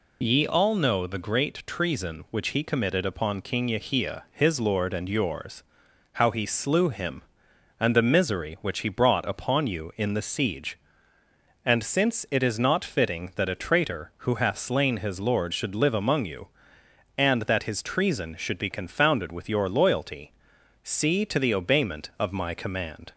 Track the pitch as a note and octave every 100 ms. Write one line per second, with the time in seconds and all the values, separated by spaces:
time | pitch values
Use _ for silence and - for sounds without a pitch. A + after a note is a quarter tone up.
0 | _ _ A#2 C3 D3+ E3 G#3 G#3+ C#3 G2
1 | F2+ F#2+ F2 A#2 D3+ - - - E3+ C3
2 | F2+ D#2+ - A2 - C#3 D3 C#3+ G2 F#2
3 | F#2+ - G#2+ G2+ - B2 B2 A2 - C3
4 | E2+ E2 - - D#3 C#3+ A2 F#2+ F2+ F#2
5 | F2+ G#2+ F#2 D2+ - - _ _ _ _
6 | _ - A#2+ A2 G#2 - - D#3+ F3+ A2+
7 | F2+ - - _ _ _ _ _ A#2 A#2
8 | A#2 D#3+ D#3 F#2+ D#2 D#2+ G2+ - A2 F#2+
9 | B2 F#2 D2+ - - C#3 C#3 E2+ D#2 -
10 | G#2 G#2 - - B2+ C#2 - - _ _
11 | _ _ _ _ _ _ B2+ A#2 G#2+ F#3
12 | A3+ - - C3+ B2+ A2 C3 E3+ - -
13 | A2+ E2+ F2 - F#2 F#2 - F3 E3 D#2+
14 | D#2 _ - A#2+ B2 - - B2+ C#3 A2
15 | G#2 F2+ G#2+ A#2 F2 - G#2 G2+ C#3 G#2+
16 | G#2+ D3+ F#2+ C2+ - _ - - _ _
17 | _ - C#3 B2 G#2+ A2 - G#2 - -
18 | G3 A#2+ D#2+ D#2+ - F#2+ G2 - F2+ -
19 | D3+ C3+ E2+ F2 F#2+ G#2+ F#2+ A2 F#3 F#2+
20 | - C#2+ D2 _ _ _ _ _ - -
21 | D3+ F#3 G#3+ C#3+ C3 G2 F2 D3 A2+ D2+
22 | - _ G2+ F#2+ F2 E2+ G#2 F#2 E2 D#2
23 | -